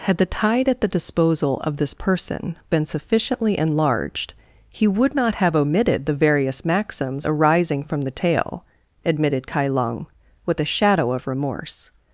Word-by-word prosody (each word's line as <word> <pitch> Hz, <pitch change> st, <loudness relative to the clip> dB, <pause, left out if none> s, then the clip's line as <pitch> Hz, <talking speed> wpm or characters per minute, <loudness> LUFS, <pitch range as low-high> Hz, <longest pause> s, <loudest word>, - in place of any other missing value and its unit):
"Had 190 Hz, -3 st, +2 dB
the 185 Hz, -, +4 dB
tide 225 Hz, +8 st, 0 dB
at 255 Hz, -1 st, +1 dB
the 215 Hz, -, +2 dB
disposal 165 Hz, -6 st, +2 dB
of 155 Hz, -2 st, -4 dB
this 145 Hz, -2 st, 0 dB
person 180 Hz, -2 st, -2 dB, 0.2 s
been 155 Hz, -2 st, +2 dB
sufficiently 225 Hz, -, 0 dB
enlarged 155 Hz, -1 st, -1 dB, 0.4 s
he 215 Hz, -, +1 dB
would 250 Hz, +8 st, +2 dB
not 240 Hz, -6 st, +1 dB
have 175 Hz, -4 st, +2 dB
omitted 150 Hz, -, +2 dB
the 155 Hz, -, 0 dB
various 145 Hz, -3 st, +2 dB
maxims 150 Hz, -6 st, -1 dB
arising 155 Hz, -1 st, +2 dB
from 150 Hz, -1 st, -4 dB
the 135 Hz, -, -4 dB
tale," 170 Hz, +4 st, -1 dB, 0.4 s
admitted 150 Hz, -5 st, 0 dB
Kai 140 Hz, -2 st, -1 dB
Lung, 125 Hz, +3 st, -2 dB, 0.4 s
with 170 Hz, -1 st, -1 dB
a 150 Hz, -, +1 dB
shadow 195 Hz, -, +2 dB
of 130 Hz, -, -5 dB
remorse. 135 Hz, 0 st, -5 dB
155 Hz, 160 wpm, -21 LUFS, 145-195 Hz, 0.4 s, the